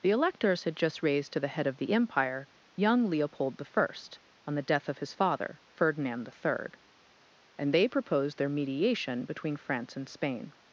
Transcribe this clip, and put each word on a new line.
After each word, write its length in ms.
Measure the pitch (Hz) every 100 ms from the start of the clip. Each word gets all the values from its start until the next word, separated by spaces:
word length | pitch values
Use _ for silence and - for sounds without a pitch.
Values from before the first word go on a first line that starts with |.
The 80 | 185
electors 540 | 220 339 - 208 175
had 120 | 170
just 280 | 160 160 -
raised 280 | 156 143 143
to 60 | 151
the 140 | 139
head 140 | - 139
of 100 | 131
the 140 | 139
empire 560 | 214 233 - 131 131 143 _ _
young 340 | - 208 247 220
Leopold 520 | 156 147 - 135 -
I, 240 | - - 165 - - - _ _ -
on 80 |
the 80 | 147
death 260 | 139 147 -
of 80 | 139
his 160 | 143
father, 500 | - 190 147 - - _
Ferdinand 580 | - 160 151 135 120
the 60 | 113
Third., 460 | - 160 131 - - _ _ _ _ _ _ _ -
and 180 | 143
they 140 | 160 233
proposed 480 | 277 - 147 143 -
their 120 | 143
mediation 760 | 147 139 135 214 240 - 123
between 320 | 123 117 156 147
France 400 | - 127 120 -
and 100 | 135
Spain. 460 | - 147 120 - - _